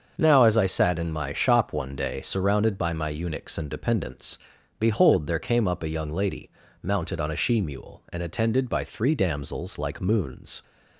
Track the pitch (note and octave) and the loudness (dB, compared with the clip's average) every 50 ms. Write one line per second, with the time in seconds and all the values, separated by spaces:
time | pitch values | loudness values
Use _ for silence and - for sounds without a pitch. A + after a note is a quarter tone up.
0 | _ _ _ - D3+ D#3+ D3+ C3+ B2 A2 G#2 A2+ F#2+ F#2 - - A2 F2+ F2+ E2 | _ _ _ 2 4 6 8 8 8 6 6 4 2 2 2 2 2 2 2 0
1 | E2+ E2 D#2 D#2 D2 C#2 C#2+ - - - A#2+ A#2+ - - - D2+ C2 C2+ C#2 C#2 | -2 -2 -2 -2 -4 -4 -4 -2 2 4 4 2 2 0 -4 -4 -4 -4 -4 -4
2 | C#2 C2 B1+ C#2 - - - G2 F#2 G2 G2+ G#2 G#2 A2+ G2+ F#2+ E2+ E2+ E2 D#2+ | -4 -4 -4 -4 -6 -4 -2 0 2 2 2 2 2 0 0 0 -2 -2 -2 -2
3 | D#2 D2+ D2+ D2+ E2+ E2+ D2+ - - - - - D#2 C#2+ D2+ D2 - A#2+ A#2 G2+ | -2 -2 -2 -2 -4 -4 -4 -6 -6 -6 -6 -4 -4 -4 -6 -4 0 0 0 0
4 | - B1 B1+ - - - - - - - - _ _ _ _ _ A2+ A#2 G#2+ - | -2 -4 -8 -8 -8 -8 -8 -8 -14 -20 -20 _ _ _ _ _ 0 0 4 6
5 | F#3 E3 A2 F2+ D2+ - E2+ D#2+ - - A#2 A#2+ A2 F#2 F2 - D#2+ D#2+ D#2 D#2 | 6 6 6 4 2 0 -4 -4 0 0 0 2 2 0 0 -2 -2 -4 -2 -4
6 | D#2 D2+ D2+ F2+ G2+ G2 - - - - _ _ - _ _ _ - F2+ G2+ F#2 | -4 -4 -2 -2 -2 -2 -2 -6 -12 -16 _ _ -20 _ _ _ -4 -2 -2 -2
7 | E2+ - - D#2+ D2+ D2+ D#2 - - - A#2+ A2 F#2+ D2+ C#2 - - - - - | -2 -4 -4 -4 -4 -4 -4 -4 0 0 2 2 0 -2 -4 -8 -10 -14 -18 -20
8 | _ - - F2 F2 E2 - - A2+ A2+ A2 C3 C3 A2+ E2 C#2+ C2+ - - - | _ -10 -6 -6 -4 -4 -2 -2 0 2 2 0 0 0 -2 -4 -4 -6 -4 0
9 | G#2+ C#3 D#3 B2+ G2 F2 D#2+ C#2+ C#2+ - C#2+ C2 E2+ F#2 - - D2 C#2+ D2+ - | 0 0 2 2 2 0 0 -2 -4 -4 -4 -6 -6 -6 -4 -4 -4 -4 -2 -2
10 | E2 F#2+ A2+ G#2+ D#2+ C2+ B1+ G1+ G1+ - - - _ _ _ _ _ _ _ | 0 2 2 2 0 -2 -6 -10 -12 -12 -12 -12 _ _ _ _ _ _ _